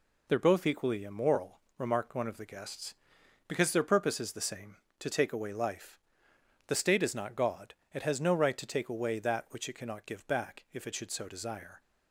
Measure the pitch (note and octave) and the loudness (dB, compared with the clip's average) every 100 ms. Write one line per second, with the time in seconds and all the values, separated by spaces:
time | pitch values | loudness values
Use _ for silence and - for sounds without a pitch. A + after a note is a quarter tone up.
0 | _ _ _ C3 E3 F#3 D#3 C#3+ B2+ G#2+ | _ _ _ 4 6 6 2 0 -2 -2
1 | G2+ G2+ C3+ B2 F#2 - _ - B2 A#2+ | -6 -2 2 2 0 -16 _ -8 0 0
2 | - B2+ A#2 G#2 G#2 G2 G#2 - - - | 0 -4 -6 -6 -12 -12 -12 -10 -14 -14
3 | _ _ _ _ - D#3+ F3 E3+ D3+ G3+ | _ _ _ _ -6 2 4 4 4 4
4 | E3+ - A2+ G#2+ - G2 G2+ G2+ _ _ | 4 -2 -6 -4 -6 -6 -14 -20 _ _
5 | C3+ - C3+ A2+ G#2+ G#2 A2+ F2+ - - | -4 2 2 0 -4 0 -2 -2 -14 -20
6 | _ _ _ _ _ _ - C#3+ - G3+ | _ _ _ _ _ _ -4 0 4 4
7 | C#3 A#2 G#2 B2 A#2+ F2+ G2+ - _ C3+ | 2 -2 -6 0 0 0 -16 -20 _ -4
8 | D3+ C3 E3 F3 D3 B2 B2 C#3 A#2+ A2+ | -2 2 2 4 4 2 -4 -4 -2 -2
9 | A#2+ A2 A2+ A2+ - A#2+ - - A#2 G#2+ | 0 0 2 0 -2 -10 -10 -8 -8 -8
10 | - G#2 - C3+ G#2 - _ B2+ B2+ - | -10 -12 -2 -2 -2 -12 _ -10 -8 -8
11 | A2 - G2 F#2 A2 G#2+ F2 F2+ _ _ | -8 -8 -8 -8 -8 -8 -12 -20 _ _
12 | _ | _